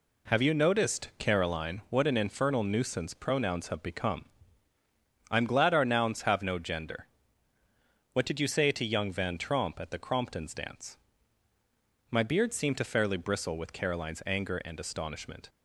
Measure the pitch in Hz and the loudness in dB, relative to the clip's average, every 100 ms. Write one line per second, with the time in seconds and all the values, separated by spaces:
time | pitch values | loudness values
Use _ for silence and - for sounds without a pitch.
0 | _ _ - 113 135 156 156 208 - - | _ _ 2 4 4 4 4 4 0 -2
1 | - _ - 104 87 82 80 95 - 123 | -8 _ 2 4 2 0 -4 -6 -2 2
2 | 147 120 104 - 135 131 101 107 127 - | 2 2 0 0 0 2 0 0 0 -4
3 | 82 - - 135 104 87 - 78 85 - | -6 -6 -2 0 0 -2 -4 -6 -6 -2
4 | - 76 - _ - _ _ _ _ _ | -2 -2 -8 _ -20 _ _ _ _ _
5 | _ _ _ 113 117 123 170 165 127 120 | _ _ _ 2 4 4 6 4 4 4
6 | 117 110 - 98 95 90 82 82 78 - | 2 0 2 2 2 -2 -4 -6 -6 -12
7 | - _ _ _ _ _ _ _ _ _ | -14 _ _ _ _ _ _ _ _ _
8 | _ 127 - 143 143 - 143 - 113 107 | _ -2 0 0 0 4 2 2 0 0
9 | 104 90 92 87 - 139 92 - 87 85 | 0 -2 -2 -2 -2 0 0 -4 -8 -8
10 | - 127 120 92 76 - - - - - | -2 -2 -2 -6 -8 -8 -10 -12 -18 -18
11 | _ _ _ _ _ _ _ _ _ _ | _ _ _ _ _ _ _ _ _ _
12 | _ 117 113 165 233 - 147 131 123 117 | _ 0 2 0 0 0 -2 -2 0 2
13 | 107 95 92 101 - 82 80 - 95 87 | 2 0 -2 -2 -2 -4 -6 -4 -2 -2
14 | 80 80 - 98 95 90 - 82 - - | -4 -6 -2 -2 -2 -4 -6 -10 -8 -6
15 | 80 76 - - - _ | -6 -6 -10 -14 -18 _